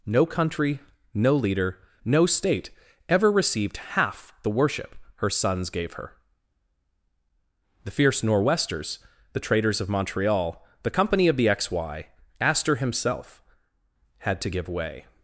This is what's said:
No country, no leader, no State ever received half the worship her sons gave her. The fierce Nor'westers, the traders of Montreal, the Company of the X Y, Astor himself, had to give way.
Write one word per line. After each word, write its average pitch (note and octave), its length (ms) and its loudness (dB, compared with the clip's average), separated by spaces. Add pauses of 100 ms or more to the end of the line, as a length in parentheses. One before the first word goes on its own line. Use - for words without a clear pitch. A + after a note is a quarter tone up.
No A#2+ 200 4
country, D#3 540 -2 (340)
no A#2+ 220 2
leader, F#2+ 420 0 (260)
no D3+ 220 4
State - 460 -2 (360)
ever G3+ 240 4
received F3+ 460 0
half - 560 -4 (100)
the - 60 0
worship B2+ 460 -2 (200)
her G#2 140 -2
sons F#2 400 -2
gave E2+ 240 -6
her. - 240 -14 (1700)
The G#2 60 -8
fierce C#3 320 2
Nor'westers, G#2+ 760 0 (340)
the - 60 -4
traders A2 400 0
of F#2+ 100 -4
Montreal, G2 760 -2 (180)
the - 80 -2
Company F#3+ 360 2
of D3+ 100 2
the A#2 120 4
X - 200 0
Y, D#2+ 380 -6 (320)
Astor D3+ 360 2
himself, - 680 -4 (760)
had G2 220 -2
to G#2+ 80 -4
give F2+ 200 -4
way. D#2+ 360 -6 (200)